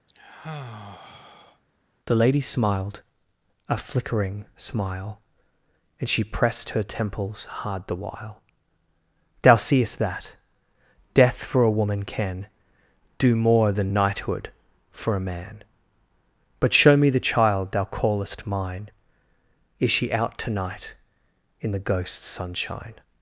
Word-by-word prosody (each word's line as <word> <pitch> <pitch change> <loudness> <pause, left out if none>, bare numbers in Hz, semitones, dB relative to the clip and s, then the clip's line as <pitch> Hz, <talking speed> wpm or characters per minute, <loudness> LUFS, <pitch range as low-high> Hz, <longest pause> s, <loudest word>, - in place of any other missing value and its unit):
The 120 - 0
lady 130 +5 +3
smiled 100 -6 +2 0.7
a - - -1
flickering 105 -5 -5
smile, 100 -2 -4 0.8
And - - -5
she 110 - +2
pressed 115 +2 -2
her 110 - -2
temples 105 0 -6 0.2
hard 95 -2 -7
the - - -6
while. 105 +3 -12 1.0
"Thou 125 -2 +10
seest 120 +1 +6
that - - -6 0.8
Death 125 -1 +4
for 130 - 0
a 110 -2 +2
woman 105 -2 -2
can 95 -1 -7 0.7
Do 125 -3 +3
more 115 -1 +3
than 100 -1 -3
knighthood 100 -1 -2 0.4
for 110 - -4
a 95 -1 -5
man." 95 +4 -11 1.0
"But - - 0
show 145 -1 +9
me 145 0 +4
the 130 -1 0
child 100 -6 +1
thou 100 - -1
callest 105 +1 -4
mine, 100 0 -7 0.9
Is - - +1
she - - +3
out - - -3
to - - -6
night 95 -4 -7 0.7
in 110 - -5
the 100 0 -7
ghost's 90 -2 +1
sunshine?" 90 -1 -2
105 Hz, 120 wpm, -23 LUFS, 95-115 Hz, 1.0 s, Thou